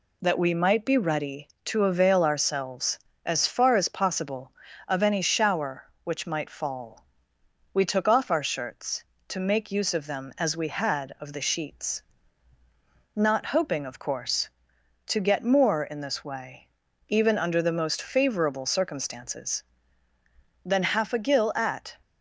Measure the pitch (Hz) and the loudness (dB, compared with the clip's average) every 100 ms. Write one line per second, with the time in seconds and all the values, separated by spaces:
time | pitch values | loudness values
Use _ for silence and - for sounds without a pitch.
0 | _ _ 180 170 175 170 180 220 233 269 | _ _ 0 2 2 4 4 2 4 2
1 | 165 151 143 139 - _ - 220 196 180 | 2 0 -2 -8 -16 _ -4 0 2 4
2 | 185 190 156 147 - 143 131 131 - - | 4 6 4 2 0 -2 -6 -4 -6 -6
3 | _ _ - 165 - - 254 226 - - | _ _ -4 0 0 2 4 4 0 0
4 | 190 - 147 131 131 _ - - - 185 | -2 0 -6 -8 -12 _ -20 -20 -4 2
5 | 208 202 170 - 214 175 139 131 - _ | 2 2 0 2 2 2 -2 -6 -18 _
6 | - 165 - 156 - - 147 131 117 113 | -6 -6 -2 -4 -4 -6 -6 -4 -10 -18
7 | _ _ _ _ _ _ _ 190 190 196 | _ _ _ _ _ _ _ 0 2 2
8 | 196 240 254 160 139 - 120 - - - | 4 2 2 -2 -2 -6 -6 -8 -10 -10
9 | _ _ _ 190 185 214 214 202 202 165 | _ _ _ -6 0 -2 0 -2 0 -2
10 | 147 139 135 - 165 165 160 - 214 151 | -4 -8 -8 -4 -4 -2 -4 -2 0 -2
11 | 131 - 147 143 - - 151 - - - | -4 -12 -10 -6 -4 -4 -6 -8 -8 -8
12 | _ _ _ _ _ _ _ _ _ _ | _ _ _ _ _ _ _ _ _ _
13 | _ 208 214 220 - 294 320 156 139 - | _ 0 2 2 2 0 2 -2 -4 -8
14 | - 131 120 - - _ _ _ _ _ | -6 -4 -4 -4 -4 _ _ _ _ _
15 | - 220 185 202 233 277 247 156 147 147 | -4 -2 2 0 4 4 6 2 -2 -6
16 | 143 - 143 135 127 127 _ _ _ _ | -6 -8 -8 -10 -10 -18 _ _ _ _
17 | _ 214 220 214 175 170 170 165 160 - | _ 2 4 2 2 2 2 0 -2 -4
18 | - 262 269 202 156 135 131 - 185 143 | 0 2 2 2 0 0 -4 -2 -2 -4
19 | - 120 123 - - - _ _ _ _ | -8 -10 -12 -10 -6 -8 _ _ _ _
20 | _ _ _ _ _ _ 180 190 180 214 | _ _ _ _ _ _ -2 0 2 -2
21 | 214 240 226 277 220 - 220 135 - - | -2 -2 2 2 2 0 -2 -4 -12 -20
22 | _ _ | _ _